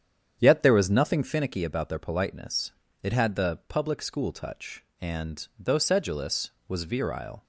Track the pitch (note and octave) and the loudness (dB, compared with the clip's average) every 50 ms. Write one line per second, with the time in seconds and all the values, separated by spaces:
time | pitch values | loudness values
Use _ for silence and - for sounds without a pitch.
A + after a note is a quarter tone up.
0 | _ _ _ _ _ _ _ _ A#2+ C3 D#3 - - C#3 A#2 G#2 F#2+ F2+ G2+ B2 | _ _ _ _ _ _ _ _ 6 6 6 8 8 8 8 8 6 6 4 2
1 | D3 - - D#3 - - - D#3 D3 - - G2 E2+ D#2+ D#2 E2 D#2+ - - D#2 | 4 2 0 -2 0 -2 -2 -2 -2 -2 -2 -4 -4 -2 -2 -4 -4 -4 -6 -6
2 | - - E2 F2 F#2+ - - - - - - - - - _ _ _ _ _ _ | -6 -4 -2 -2 -2 -2 -4 -12 -12 -8 -6 -6 -8 -8 _ _ _ _ _ _
3 | - G2+ A2+ B2+ A#2 A2 F#2+ G2 F#2 F2 E2 F#2 _ _ - D#3 D3 D3+ D3+ - | -4 -2 2 2 2 2 2 0 0 0 -2 -4 _ _ -4 -2 -2 -2 -4 -6
4 | - - - D3 C3 G2+ - - - D#3 - _ - - - - _ _ _ _ | -6 -8 -6 -4 -4 -4 -4 -6 -10 -10 -10 _ -14 -16 -16 -18 _ _ _ _
5 | F2+ E2+ E2 D#2+ D#2+ D#2+ D#2 - - - _ - F#2+ - C3+ D#3 - - F#3 G3+ | -6 -6 -4 -4 -6 -6 -8 -10 -14 -18 _ -8 -2 -2 0 0 0 0 0 0
6 | - G2 D#2 D2 C#2 - - - - - _ _ _ - F#2 F2 E2+ E2 A2+ B2+ | 0 -2 -6 -4 -4 -4 -6 -6 -6 -10 _ _ _ -6 -4 -4 -4 -4 -4 -4
7 | B2+ E2 B1 C2+ A#1+ G#1 - - _ | -4 -4 -6 -6 -8 -12 -14 -14 _